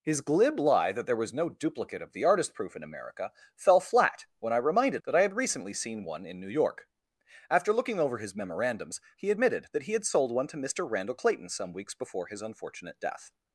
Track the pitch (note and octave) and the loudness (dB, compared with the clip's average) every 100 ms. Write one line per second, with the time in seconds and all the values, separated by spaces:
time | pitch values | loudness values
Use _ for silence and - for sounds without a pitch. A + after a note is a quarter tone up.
0 | - D3 C#3 D#3+ C4+ D4+ D3 G#2+ F2 G2+ | 0 -2 2 4 4 4 4 6 4 0
1 | G#2+ A2+ A2+ B2 E3+ - D#3+ B2+ G2+ F2+ | 0 0 0 -2 -4 -2 -4 -2 -6 -6
2 | D#2+ F#2 C#3+ G3 D3+ - F#2+ - D#2 D2+ | -8 0 2 4 0 -4 -8 -8 -12 -12
3 | A#1+ - G2 _ _ _ - F#3 - A#3+ | -12 -10 -10 _ _ _ 6 6 6 4
4 | G3+ - - _ A2+ A#2 C3+ G3 C4+ B2+ | 4 0 -20 _ 0 0 2 2 2 -2
5 | - D#3 G3+ G3+ C4 - F#2+ G2+ A#2 A2 | 2 4 4 2 -4 -4 -6 -8 -6 -8
6 | F2+ D#2 F2+ F2+ F#2+ C3+ A#2+ - - _ | -8 -8 -10 -12 -4 2 2 0 -20 _
7 | _ _ _ - _ E3+ G#3 A3 B3 G3+ | _ _ _ -20 _ 0 2 0 0 0
8 | C#3+ A#2 G#2 G2 F#2+ E2+ B2 G#2+ D#2+ - | 0 0 -6 -8 -6 -2 -2 -2 -10 -14
9 | _ _ G3 G#3 B3 F#2 - D3+ C#3+ A3 | _ _ -2 2 2 0 -4 -6 -2 -4
10 | G#3 D#3+ C3 A#2+ C#3+ D#3 C3 - D#3+ G#2 | 2 2 2 0 -2 -6 -6 -6 -2 -2
11 | G2 - A#3 - F2+ - F#2 F2 G2+ - | -2 0 0 0 -6 -8 -8 -8 -12 -10
12 | B2 F#2+ E2+ G#2 A2 G#2+ D#2+ - F2 - | -8 -6 -6 -8 -10 -10 -12 -10 -14 -6
13 | F#2 - - _ _ | -6 -6 -18 _ _